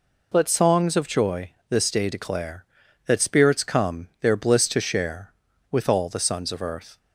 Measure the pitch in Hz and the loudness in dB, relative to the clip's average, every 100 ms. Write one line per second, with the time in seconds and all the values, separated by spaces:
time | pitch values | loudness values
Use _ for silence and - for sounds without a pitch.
0 | _ _ _ 170 160 - 170 170 175 170 | _ _ _ 0 2 4 4 4 2 0
1 | 151 - 101 90 90 _ _ 117 - 107 | 0 0 0 -2 -10 _ _ -2 0 -2
2 | 101 95 - 92 82 85 _ _ _ _ | -4 -6 -6 -6 -8 -12 _ _ _ _
3 | - 120 - 147 143 139 - 131 95 85 | -2 0 2 4 4 4 -2 0 0 -4
4 | 90 _ 120 104 120 120 - 117 - 104 | -14 _ 0 0 4 2 2 -2 -2 -4
5 | 87 82 98 _ _ _ _ 135 120 101 | -4 -8 -18 _ _ _ _ -2 2 0
6 | 87 92 - 90 90 90 87 82 - - | 0 -4 -4 -4 -6 -8 -8 -8 -14 -20
7 | _ | _